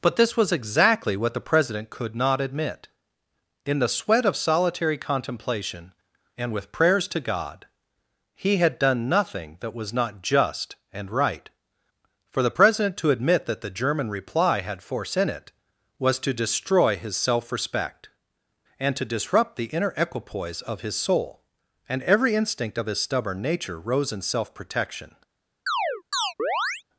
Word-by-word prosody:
But 175 - +3
this 230 0 +5
was 220 -5 +3
exactly 145 - +4
what 115 +4 -1
the 125 - -4
President 110 -9 +1
could 115 -1 -7
not 135 +2 +2
admit; 140 +2 -4 0.8
in 145 0 +1
the 125 -3 +3
sweat 225 - +3
of 200 - +3
solitary 165 -1 +1
contemplation 115 -10 -4 0.4
and 120 -1 -4
with 100 -2 -6
prayers 180 +3 +4
to - - -2
God - - -5 0.7
he 200 +1 +1
had 170 -4 +3
done 130 -3 +2
nothing 100 - 0
that 115 +2 -7
was 110 -2 -6
not 115 -5 -2
just 90 - +1 0.2
and 100 0 -9
right; 140 +5 0 0.8
for 130 - 0
the 120 -2 0
President 205 0 +6
to 155 -3 +2
admit 140 +7 +2
that - - -3
the 100 -4 -9
German 140 -1 0
reply 100 -2 +1
had - - -7
force - - -5
in - - +3
it - - -9 0.5
was 130 0 +3
to 130 -3 -2
destroy 115 - +3
his 95 0 -5
self 120 -1 +1
respect - - -4 0.7
and 135 0 0
to - - -3
disrupt 185 - +1
the 115 -2 -5
inner - - -1
equipoise 85 0 -4
of - - -7
his - - -5
soul; - - 0 0.5
and 130 +1 -3
every 215 +4 +5
instinct 215 - -2
of 115 -1 -2
his 105 - 0
stubborn 100 -8 -2
nature 130 - -3
rose 130 +5 0
in 100 - -7
self - - -2
protection. - - -6
130 Hz, 155 wpm, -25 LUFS, 110-170 Hz, 0.8 s, President